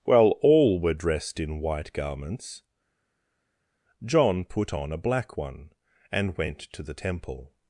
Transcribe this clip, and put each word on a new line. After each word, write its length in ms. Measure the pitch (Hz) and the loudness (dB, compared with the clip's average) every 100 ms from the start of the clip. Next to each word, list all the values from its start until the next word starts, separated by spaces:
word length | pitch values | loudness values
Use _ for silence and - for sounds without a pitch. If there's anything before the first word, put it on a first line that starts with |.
While 260 | - 120 110 - | 6 6 6 6
all 380 | 139 156 131 90 | 6 6 6 4
were 160 | 85 | 0
dressed 440 | 78 85 78 - - | 0 0 -2 -4 -6
in 200 | 78 78 | -6 -4
white 340 | 78 76 76 | -4 -4 -6
garments, 680 | - 71 69 71 117 - - _ _ _ _ _ _ _ _ _ _ _ _ _ _ 113 | -6 -6 -6 -8 -10 -12 -18 _ _ _ _ _ _ _ _ _ _ _ _ _ _ 0
John 400 | 156 123 92 90 | 4 4 2 -2
put 260 | - 104 | -4 -4
on 220 | 78 71 | -4 -6
a 100 | 80 | -4
black 340 | 117 127 - | -2 -2 -4
one 360 | - 71 65 76 _ _ _ _ | -8 -10 -12 -20 _ _ _ _
and 260 | 95 98 90 | -2 -2 -2
went 220 | 78 73 | -6 -6
to 240 | - - | -14 -14
the 120 | 78 | -12
temple. 600 | 78 95 90 - 65 64 _ | -8 -6 -6 -8 -12 -14 _